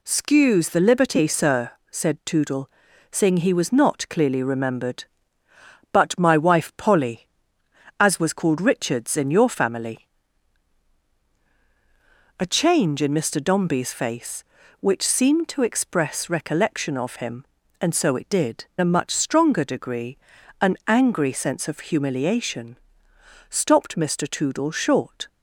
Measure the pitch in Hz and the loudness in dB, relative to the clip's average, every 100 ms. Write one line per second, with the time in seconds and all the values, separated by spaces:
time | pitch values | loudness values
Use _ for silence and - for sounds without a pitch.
0 | - - - 294 277 190 156 170 196 247 | -4 -6 2 4 6 4 2 2 4 4
1 | 262 269 156 - 156 127 120 _ _ - | 2 2 0 2 0 0 -4 _ _ -4
2 | 170 151 - 160 143 135 131 _ _ _ | -4 -4 -2 -2 0 -4 -8 _ _ _
3 | _ - 196 180 180 175 165 254 277 - | _ 0 2 2 2 0 2 4 2 0
4 | - - 143 131 131 135 131 127 123 123 | -8 0 0 0 -2 -2 -2 -4 -6 -8
5 | - _ _ _ _ _ - - _ 202 | -16 _ _ _ _ _ -20 -20 _ 2
6 | 160 - 170 156 165 170 - - - 185 | 2 2 4 4 4 2 0 -4 2 2
7 | 123 117 _ _ _ _ _ _ - _ | 2 -8 _ _ _ _ _ _ -20 _
8 | 208 - 160 - 165 156 208 - - 127 | 2 2 -4 0 0 2 0 0 -2 -4
9 | - 156 135 175 247 - 120 117 117 113 | -2 -4 0 2 2 2 -2 -2 -10 -12
10 | _ _ _ _ _ _ _ _ _ _ | _ _ _ _ _ _ _ _ _ _
11 | _ _ _ _ _ _ _ _ _ _ | _ _ _ _ _ _ _ _ _ _
12 | _ _ _ - 180 - 320 349 175 143 | _ _ _ -10 -4 0 4 4 2 0
13 | 143 151 - 160 147 190 180 131 123 - | 0 0 -2 -4 0 0 0 -2 -4 -6
14 | 123 120 - - _ _ _ _ 196 - | -6 -6 -10 -14 _ _ _ _ -2 -2
15 | - - 262 320 320 - 226 - - 180 | -2 2 2 2 0 -2 -2 -2 -4 -2
16 | 151 - - 170 - 156 214 - - 135 | -2 -4 -4 -6 -2 0 0 -2 -6 -4
17 | 123 - 120 120 - _ _ _ 170 - | -6 -8 -10 -10 -18 _ _ _ -2 0
18 | 160 127 - 196 127 - - - 175 175 | 0 -2 -2 -2 -2 -6 -12 -2 0 0
19 | - - - 320 330 220 139 127 - 120 | -2 -6 0 4 4 2 -2 -6 -6 -8
20 | 120 135 _ - - _ 196 - - 233 | -8 -14 _ -20 -20 _ 0 0 0 2
21 | 262 185 139 - 147 127 - 147 - 160 | 2 2 -2 -2 -6 -4 -8 -10 -4 -2
22 | 139 127 151 240 - 131 117 123 _ _ | -2 -2 -2 -2 -4 -10 -14 -20 _ _
23 | _ _ - - _ - - 294 - - | _ _ -20 -20 _ -6 2 2 2 -6
24 | 151 - 147 - 143 135 143 - - 247 | -4 -4 -6 -4 -4 -2 -6 -4 0 0
25 | 117 _ - _ | 0 _ -16 _